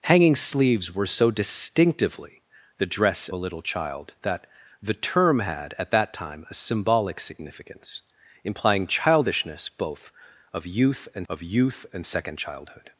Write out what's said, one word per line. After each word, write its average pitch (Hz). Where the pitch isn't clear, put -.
Hanging 170
sleeves 123
were 98
so 117
distinctively 107
the 95
dress 98
a 92
little 85
child 73
that 92
the 104
term 165
had 76
at -
that 107
time 76
a -
symbolic 107
significance, -
implying 101
childishness 110
both -
of 85
youth 123
and 92
of 82
youth 120
and 90
second 76
childhood. 69